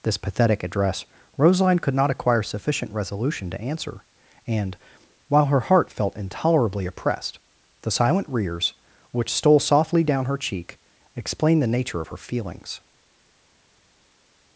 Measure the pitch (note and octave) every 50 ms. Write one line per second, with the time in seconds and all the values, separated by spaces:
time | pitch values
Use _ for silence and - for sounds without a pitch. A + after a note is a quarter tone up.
0 | - A2 G2+ - - - - - A#2+ A2+ G#2+ - - F#2+ - G2+ G2 G2 F2+ -
1 | - _ _ - - _ _ - C#3+ E3+ F#3 F3+ F#3+ F#3 F3+ F3 - C#3+ C3 C3+
2 | C#3 C#3+ C3 - - B2 A#2+ A2+ G2+ - - G#2 - - - - B2 A2 G#2 A2
3 | G2 - G2+ G2 A#2 C#3+ D#3+ - G2 F2 - - G#2 B2+ D#3 D#3+ - - - -
4 | _ _ _ _ _ _ _ _ _ - A2+ G#2+ G2+ F#2+ F#2 - - - - -
5 | _ _ _ _ _ _ C#3+ D3+ D3 C3+ C#3+ C3 - - F#3 F3+ - - - -
6 | G#2+ G2 - - G2 F#2+ - - - E3 E3+ D3 A#2+ G#2+ G#2 G2+ F#2 F2+ - -
7 | - C#3 G#2 - - - - - _ _ _ _ _ _ _ _ - A2 - -
8 | A#2 B2 D#3 G3 F#3 - C3 A#2 G2+ E2+ E2+ E2+ - - - _ _ _ _ _
9 | _ _ - B2 A#2 - - - - D3+ D3+ C#3+ - - D3 D3 D#3 - - E3
10 | E3 D3+ C#3 C3+ C3 B2+ C#3 C#3 - - G2+ F2+ E2+ - - _ _ _ _ _
11 | _ _ _ B2 - - - - - D#3 E3 D#3+ C3+ A2+ A#2 B2+ B2 - - E2+
12 | D#2+ - F2 - - - B2 A#2 G#2 F2+ E2 - - - - - _ _ _ _
13 | _ _ _ _ _ _ _ _ _ _ _ _ _ _ _ _ _ _ _ _
14 | _ _ _ _ _ _ _ _ _ _ _